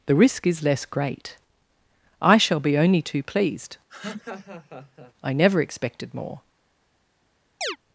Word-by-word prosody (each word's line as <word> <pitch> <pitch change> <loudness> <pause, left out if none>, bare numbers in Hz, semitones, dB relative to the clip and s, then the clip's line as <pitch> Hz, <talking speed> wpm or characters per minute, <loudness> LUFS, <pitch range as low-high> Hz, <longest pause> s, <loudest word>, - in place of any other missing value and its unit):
The 140 - +3
risk 230 - +4
is 165 -3 -1
less 145 -3 -1
great." 140 -2 -7 0.9
"I 205 +4 +8
shall 175 -6 +2
be 145 0 0
only 165 +2 +3
too 145 0 -5
pleased; 200 +8 -4 1.4
I 135 - -4
never 170 +3 +3
expected - - -9
more." - - -12
155 Hz, 115 wpm, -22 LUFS, 145-190 Hz, 1.4 s, I